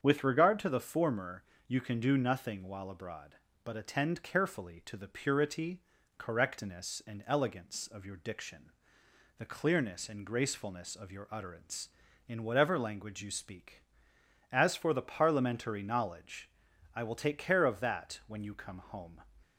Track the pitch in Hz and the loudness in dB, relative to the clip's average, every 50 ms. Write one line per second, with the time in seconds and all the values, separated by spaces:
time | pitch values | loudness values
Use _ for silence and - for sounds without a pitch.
0 | - 139 143 - - 135 123 135 165 190 220 214 - 185 131 127 - - - 156 | 6 6 4 6 4 4 6 8 8 8 6 4 0 0 0 0 -2 -2 0 2
1 | 170 156 120 101 92 87 90 95 _ _ _ _ _ _ 123 127 - - 123 117 | 2 2 2 0 -4 -8 -10 -12 _ _ _ _ _ _ -2 0 0 0 -2 2
2 | 113 131 139 135 123 123 127 - - 120 104 95 95 92 98 98 95 95 95 87 | 4 4 4 6 4 4 2 2 0 -6 -8 -6 -8 -8 -8 -8 -8 -10 -10 -10
3 | 98 90 82 76 71 71 - - _ _ _ _ _ 120 110 110 104 - - 143 | -10 -10 -10 -10 -14 -18 -20 -20 _ _ _ _ _ -8 -8 -8 -8 -2 0 2
4 | 143 160 170 - - - - 180 196 - - - 92 87 82 85 - - - 95 | 2 2 0 -2 -4 2 4 4 4 4 -2 -10 -12 -12 -14 -16 -14 -12 -10 -10
5 | 98 95 - - - 143 139 143 147 143 - - 160 170 185 180 _ _ _ _ | -12 -12 -12 -2 2 2 4 4 4 2 0 -4 -4 -4 -6 -8 _ _ _ _
6 | _ _ _ - - - 113 113 131 135 - - 107 98 90 87 92 - - - | _ _ _ -10 -6 -2 4 4 4 4 2 -8 -10 -10 -8 -8 -8 -8 -8 -10
7 | - 110 107 101 104 - 139 147 135 107 98 95 85 - - - - - - 104 | -10 -12 -14 -12 -2 0 2 2 2 0 -2 -8 -14 -10 -10 -10 -10 -8 -12 -12
8 | 92 98 98 87 _ 117 107 - - - 92 76 - - _ _ _ _ _ _ | -12 -12 -12 -8 _ -6 -6 -6 -8 -12 -14 -16 -20 -20 _ _ _ _ _ _
9 | _ _ _ _ - _ _ _ 113 - - - - 151 175 170 131 104 87 - | _ _ _ _ -20 _ _ _ -12 -12 -8 0 2 4 4 4 2 0 -4 -10
10 | - - 107 104 101 95 113 120 139 135 - - - 101 90 90 85 - - - | -10 -10 -10 -12 -8 -2 2 2 2 2 0 -4 -6 -8 -8 -10 -12 -12 -12 -12
11 | 107 87 98 98 104 - 110 110 98 90 85 85 - - - - - - _ _ | -12 -12 -12 -12 -10 -8 -8 -8 -8 -10 -12 -14 -14 -10 -10 -10 -10 -12 _ _
12 | - _ - _ _ - 117 113 113 110 117 135 151 151 185 147 117 107 107 101 | -20 _ -20 _ _ -10 -8 -6 -2 2 6 6 6 6 4 0 0 -2 -4 -6
13 | 101 107 95 - 104 101 - - - - 98 87 _ - - - _ _ _ _ | -10 -10 -10 -10 -10 -8 -8 -8 -8 -10 -16 -16 _ -20 -20 -20 _ _ _ _
14 | _ _ _ _ _ _ _ _ _ _ - 127 151 180 - - - 165 147 127 | _ _ _ _ _ _ _ _ _ _ 4 6 6 6 4 0 0 2 2 2
15 | - - - - 156 160 156 135 127 123 120 110 - 117 107 101 101 101 117 123 | -2 -4 2 4 4 6 6 4 2 2 0 -2 -4 -4 -4 -4 -2 0 0 0
16 | 113 92 85 82 - - - - - _ _ _ _ _ _ _ - - _ 117 | 0 0 -4 -12 -14 -16 -16 -16 -16 _ _ _ _ _ _ _ -20 -10 _ -6
17 | 120 110 113 - - 147 147 - - - 185 185 165 131 104 - 127 120 104 85 | -4 -4 -4 0 0 0 0 0 0 2 6 6 6 6 4 2 0 0 0 -2
18 | - - - - - - 107 107 104 104 98 - - - 92 92 - - - 101 | -6 -10 -14 -14 -12 -10 -8 -6 -6 -8 -8 -10 -12 -12 -12 -12 -12 -10 -12 -10
19 | 87 82 82 82 - - _ - _ _ _ | -10 -12 -16 -20 -20 -20 _ -20 _ _ _